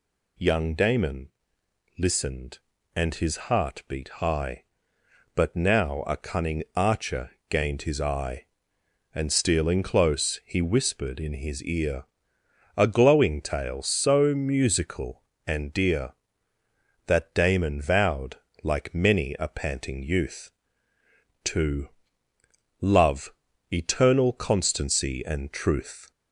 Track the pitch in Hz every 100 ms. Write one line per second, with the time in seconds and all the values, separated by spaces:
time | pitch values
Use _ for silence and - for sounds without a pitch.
0 | _ _ _ _ 85 80 80 80 104 165
1 | 78 67 67 _ _ _ _ _ _ -
2 | 90 - 69 65 64 - _ _ _ -
3 | 82 - 80 - - 117 71 - _ 67
4 | 65 - 82 76 69 62 _ _ _ _
5 | _ _ _ - 80 85 90 110 78 69
6 | - 73 - 92 82 78 - - 101 110
7 | - 69 60 _ _ 76 73 69 - 71
8 | 73 69 67 64 _ _ _ _ _ _
9 | _ - 78 - - 80 78 92 - 107
10 | 82 71 - - - 90 85 120 - -
11 | 67 65 78 69 76 69 - 85 76 67
12 | - _ _ _ _ _ _ - 107 110
13 | 127 151 101 76 - 73 65 67 - -
14 | 139 143 147 143 139 139 131 - - -
15 | 64 - _ _ - 78 71 95 95 76
16 | 65 _ _ _ _ _ _ _ _ _
17 | - 117 - - 87 95 80 71 71 95
18 | 98 69 67 - _ - 80 73 - 85
19 | 98 98 67 73 80 - 76 67 - 67
20 | 67 92 73 - - _ _ _ _ _
21 | _ _ _ _ - 95 78 71 71 _
22 | _ _ _ _ _ _ _ _ 95 98
23 | 78 69 - _ _ _ _ 87 - -
24 | 127 135 127 - - 101 - - 71 -
25 | 69 65 - 76 69 - - 69 - -
26 | - _ _